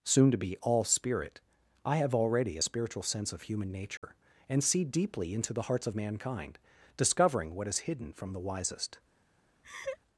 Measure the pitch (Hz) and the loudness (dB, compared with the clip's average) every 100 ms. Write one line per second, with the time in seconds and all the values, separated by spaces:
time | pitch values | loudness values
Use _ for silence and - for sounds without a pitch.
0 | - 135 135 113 95 92 117 117 107 - | 6 8 8 6 -2 -4 2 2 4 0
1 | 123 113 71 - _ _ _ _ 131 151 | 2 -2 -4 -12 _ _ _ _ 0 2
2 | 143 123 113 120 117 80 - 117 117 104 | 2 2 4 2 0 -2 -2 -2 -4 -4
3 | - 107 104 92 - 107 95 95 101 - | -4 -4 -4 -8 -6 -4 -4 -6 -8 -10
4 | - - _ _ - 135 - 180 156 160 | -14 -20 _ _ 0 0 2 2 2 0
5 | 202 - 87 107 - 110 - 123 - 104 | 0 -2 -2 -2 -2 -4 0 0 0 -2
6 | 104 104 - 104 73 - _ - - - | -4 -4 -6 -6 -8 -14 _ -20 -20 0
7 | 127 - 175 127 80 90 104 - - 156 | 0 6 4 4 -2 -6 -4 -4 -4 -6
8 | 117 - 98 95 95 95 90 - - - | -8 -10 -8 -6 -4 -4 -4 -6 -10 -10
9 | _ _ _ _ _ _ - - - - | _ _ _ _ _ _ -18 -10 -10 -10
10 | _ | _